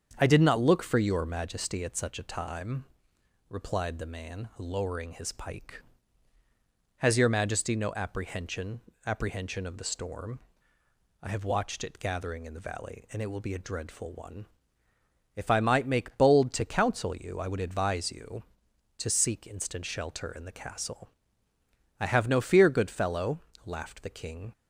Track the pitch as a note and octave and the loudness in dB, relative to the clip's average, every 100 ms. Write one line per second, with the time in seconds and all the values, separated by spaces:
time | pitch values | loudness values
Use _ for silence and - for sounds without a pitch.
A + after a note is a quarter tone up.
0 | _ - C3+ D3+ D#3+ A#2 B2 F3+ - A#2+ | _ 4 8 10 8 6 6 6 4 2
1 | G#2 F#2 E2 E2+ E2 - - F#2 E2+ - | 4 2 0 -4 -4 -6 -4 -4 -4 -4
2 | F2 - - - E2+ E2+ G2 C3+ B2+ _ | -6 -8 -8 -8 -6 -6 -6 -6 -8 _
3 | _ _ _ _ _ G2 - G2+ F2 E2 | _ _ _ _ _ -12 -4 -2 -2 -6
4 | E2 E2 D#2+ F2+ A#2 - F2 F#2+ F#2+ F2 | -8 -10 -10 -10 -12 -10 -6 -2 -2 -4
5 | E2+ F2 F#2 - - F#2 - - - _ | -8 -8 -10 -10 -12 -12 -14 -20 -20 _
6 | _ _ _ _ _ _ _ _ _ _ | _ _ _ _ _ _ _ _ _ _
7 | B2+ A#2 B2 G#2+ G#2 G#2+ - A2 G#2 - | 4 6 4 4 2 0 0 -2 -2 -4
8 | F#2 - F2+ F#2+ E2+ - F#2 A#2+ - _ | -6 -6 -6 -8 -6 -8 -8 -10 -14 _
9 | - A2 G#2 G2 F#2+ - F2+ F2+ - - | -6 -2 -4 -4 -6 -6 -6 -6 -8 -6
10 | F2+ - F#2 B2 - _ _ _ _ _ | -8 -8 -10 -10 -14 _ _ _ _ _
11 | _ _ G2 G#2+ G2 G2+ G2 - - - | _ _ -6 -4 0 0 -2 -6 -8 -4
12 | G2 F2+ E2+ E2 E2 D#2+ - - - - | -2 -2 -4 -6 -8 -10 -8 -8 -10 -14
13 | - G#2+ G#2 G2+ G2 F#2 - F2+ D#2 - | -10 -6 -4 -4 -4 -6 -4 -6 -6 -10
14 | E2+ F2 F2+ F2 - _ _ _ _ _ | -10 -10 -14 -14 -16 _ _ _ _ _
15 | _ _ _ - G2+ A2 A2+ C3 C3 B2+ | _ _ _ -8 2 4 6 4 4 -2
16 | - - C3+ C#3+ B2+ - A2+ - A#3 - | -2 6 8 8 6 -2 -2 2 2 0
17 | F2+ F2 F#2 F#2 F#2 F#2+ F2+ F#2+ G2 G2 | -6 -6 -8 -6 -4 -2 -2 0 0 0
18 | - - - A2+ - _ _ _ _ _ | -4 -10 -12 -14 -14 _ _ _ _ _
19 | G#2+ - - G#2+ - G2+ - F2 F2 - | -2 2 2 0 -8 -8 -8 -6 -8 -6
20 | D#2+ - - - F2 - - - - - | -8 -8 -10 -10 -14 -12 -12 -10 -10 -10
21 | - _ _ _ _ _ _ _ _ _ | -14 _ _ _ _ _ _ _ _ _
22 | G2+ B2 A#2 C3 - F#3 F#3 B2+ G2 - | 2 2 4 2 6 8 8 6 0 0
23 | F#2 F2 G2 D#3+ - - - E2 D#2+ - | -2 0 -2 -4 -10 -18 -8 -8 -8 -10
24 | - - D#2+ E2 A2 - | -12 -10 -12 -10 -12 -14